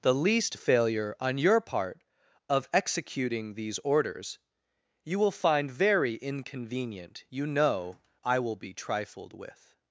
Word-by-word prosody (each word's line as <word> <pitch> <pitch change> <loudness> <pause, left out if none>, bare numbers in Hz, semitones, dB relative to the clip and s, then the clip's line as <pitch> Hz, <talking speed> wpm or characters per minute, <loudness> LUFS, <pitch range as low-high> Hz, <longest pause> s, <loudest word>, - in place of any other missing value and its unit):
The 130 - +4
least 205 +11 +2
failure 110 -3 +2
on 130 +1 -1
your 195 +11 +6
part 95 - -5 0.5
of 135 -2 +1
executing 125 - 0
these 110 -1 -5
orders, 145 +2 0 0.6
you 185 +6 -3
will 210 -1 +4
find 150 -6 +2
very 190 - +3
inconvenient 125 -7 -8
you 135 +2 -4
know 140 -12 +1 0.3
I 125 +1 +2
will 115 -3 -3
be 95 - -12
trifled - - -6
with.' - - -17
130 Hz, 135 wpm, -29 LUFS, 115-150 Hz, 0.6 s, your